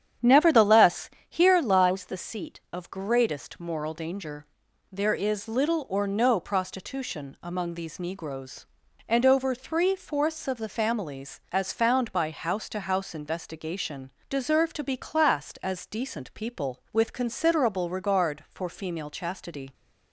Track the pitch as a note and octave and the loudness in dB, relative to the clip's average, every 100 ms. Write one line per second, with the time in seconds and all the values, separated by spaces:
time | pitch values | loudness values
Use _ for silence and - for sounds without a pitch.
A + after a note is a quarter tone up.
0 | _ _ A#3 C#4 E4 A#3+ G#3 A3 F#3 - | _ _ 6 8 8 6 8 8 8 4
1 | - - _ - F4+ F#4 B3+ F#3+ F3+ F#3+ | -16 -20 _ 4 6 6 4 4 4 2
2 | - F#3 - A3 D#3+ - _ F3+ - F#3+ | -6 -12 -8 -8 -8 -12 _ -12 -10 -8
3 | G3 A#3+ A#3 C#3+ - - E3+ D#3+ D#3 D#3+ | 0 2 2 -2 -8 -10 -6 -4 -4 -6
4 | D#3+ F#3+ E3 D3 - _ _ _ _ F#3 | -6 -6 -8 -10 -14 _ _ _ _ -2
5 | G#3 F3+ G#3 G#3 G#3+ A3+ D4+ E4 - G3 | 0 0 -2 -2 -2 0 2 0 0 -2
6 | G3+ G3+ B3 G#3 - G3 F#3 - - C4+ | 0 2 2 2 0 -2 -2 -10 -8 -8
7 | B3+ D#3+ C#3 - F3 F3+ F3 E3 E3 - | -6 -8 -10 -12 -6 -4 -4 -6 -10 -6
8 | F3 F#3+ D#3+ C3+ C3 - - _ _ _ | -6 -6 -6 -8 -10 -16 -20 _ _ _
9 | - A#3+ C4 C4+ C4 B3 - D#4+ F4+ F#4+ | -2 4 4 4 2 -4 -4 0 0 0
10 | - C#4+ D4+ - - A#3 A3 - A3 A#3 | -4 0 0 -2 -6 -4 -4 -2 0 0
11 | D#3+ C3+ C#3 - _ F#3+ F#3+ - A#3 C4 | -4 -8 -12 -16 _ -2 -2 0 2 2
12 | B3 F#3 D#3+ D3+ E3 G#3 - G#3+ F3 F#3+ | 2 -2 -2 -4 -4 -2 -4 -8 -2 -2
13 | G3 D#3 D3 E3 - D#3+ D#3+ E3 - C#3 | -2 -10 -4 -6 -6 -8 -6 -6 -6 -8
14 | C3 _ _ C4+ B3 D#4 E4 - C4+ B3+ | -12 _ _ -4 2 2 2 -2 -4 -6
15 | - D#4 D4+ D3 - - F#3 F3+ - A3 | -2 2 2 2 -4 -8 -6 -6 -6 -6
16 | C4 - B2+ - A3+ A#3 C#3 B2 _ A3 | -6 -8 -12 -8 -8 -4 -6 -6 _ 0
17 | A3 - A#3+ - E4 E4 A#3+ F#3+ F3 F#3 | 0 -2 -4 2 2 4 2 0 -2 -2
18 | G3+ F#3+ E3+ D3 - - F3+ - F#3+ E3 | 0 2 2 -2 -14 -8 -8 -4 -4 -4
19 | D3 - E3+ F#3+ - D3 C3+ _ _ _ | -6 -6 -8 -6 -10 -10 -12 _ _ _
20 | _ | _